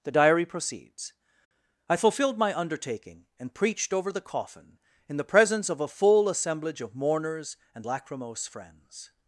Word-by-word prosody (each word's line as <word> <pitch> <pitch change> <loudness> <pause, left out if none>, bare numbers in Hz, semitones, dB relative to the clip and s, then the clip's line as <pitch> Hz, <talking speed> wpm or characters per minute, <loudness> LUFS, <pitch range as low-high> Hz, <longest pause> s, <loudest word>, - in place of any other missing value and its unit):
The 145 - -7
diary 155 +3 +6
proceeds: 170 -1 -8 0.7
"I 170 - +3
fulfilled 260 +6 +2
my 210 -5 +1
undertaking 110 - -7
and 125 0 -11
preached 205 -1 -1
over 190 +1 -1
the 200 0 -6
coffin - - -10 0.3
in 145 - -8
the 145 - -2
presence 215 +2 +5
of 160 -3 -4
a 150 - -1
full 205 +4 +5
assemblage 160 -4 -3
of 120 0 -10
mourners 155 +2 -3 0.2
and 115 -1 -14
lachrymose 125 -1 -7
friends. 80 -7 -17
160 Hz, 155 wpm, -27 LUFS, 140-200 Hz, 0.7 s, diary